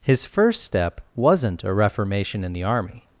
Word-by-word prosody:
His 130 Hz, -1 st, +2 dB
first 225 Hz, -, +2 dB
step 85 Hz, 0 st, -2 dB, 0.2 s
wasn't 120 Hz, -, +2 dB
a 95 Hz, -, -2 dB
reformation 100 Hz, -1 st, -1 dB
in 90 Hz, -1 st, -6 dB
the 90 Hz, 0 st, -7 dB
army. 115 Hz, +1 st, -3 dB
105 Hz, 170 wpm, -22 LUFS, 95-125 Hz, 0.2 s, His